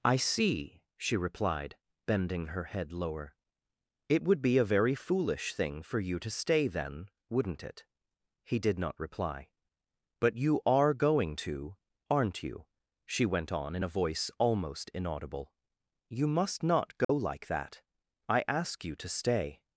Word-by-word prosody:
"I 125 - +6
see," 150 - +2 0.2
she - - +1
replied, 85 -5 -2 0.3
bending 90 -5 0
her 85 +3 -5
head 90 -7 -6
lower. 80 -4 -6 0.7
"It 155 +2 +4
would 195 -5 +4
be 130 0 +5
a 115 -5 +4
very 110 +7 +5
foolish 180 +6 -1
thing 75 +2 -3
for 115 - -2
you 90 -3 -3
to 110 - -7
stay, 150 +6 +3
then, 80 - -6 0.2
wouldn't 105 - -1
it?" - - -13 0.6
He - - -1
did - - +1
not - - -4
reply. 70 -1 -6 0.7
"But 120 -1 +3
you 150 +3 +3
are 140 +3 +6
going 145 - +3
to, 75 +6 -7 0.3
aren't 125 -10 +2
you?" - - -8 0.4
she - - +2
went - - -1
on 75 +4 -3
in 90 - -2
a 90 -1 -3
voice 80 -4 +1
almost 105 -11 0
inaudible. 80 -6 -6 0.6
"You 140 +6 0
must 175 +6 +1
not 165 0 +2
go 140 - +3
like 145 - -3
that. - - -5 0.5
I - - +4
ask - - -1
you - - -6
to - - -10
stay." 105 - +1
100 Hz, 160 wpm, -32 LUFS, 80-135 Hz, 0.7 s, I